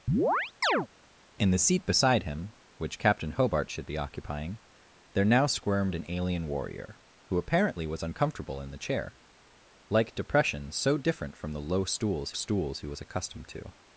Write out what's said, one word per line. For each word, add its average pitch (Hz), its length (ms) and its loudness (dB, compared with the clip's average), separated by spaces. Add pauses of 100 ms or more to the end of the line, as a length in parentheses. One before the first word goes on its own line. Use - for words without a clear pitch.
(1400)
In 95 120 4
the 92 60 4
seat 90 280 2
beside 120 380 4
him, 85 300 -6 (240)
which 80 220 -6
Captain 95 320 2
Hobart 78 400 0
should 73 140 -8
be 76 120 -6
occupying, 76 640 -6 (540)
there 98 120 4
now 123 220 6
squirmed 98 480 0
an 82 140 -4
alien 87 380 0
warrior 64 520 -6 (260)
who 90 120 0
apparently 156 500 0
was 78 160 -4
uncomfortable 82 580 -2
in 69 100 -8
the 71 60 -10
chair - 400 -4 (720)
like 110 260 2
depression 80 560 0
so 143 260 2
different 131 380 -2
from 78 180 -6
the 76 80 -4
low 90 220 2
stools 90 480 -2
stools 82 500 -2
he 78 80 -8
was 71 140 -6
accustomed - 460 -6
to. - 260 -12 (240)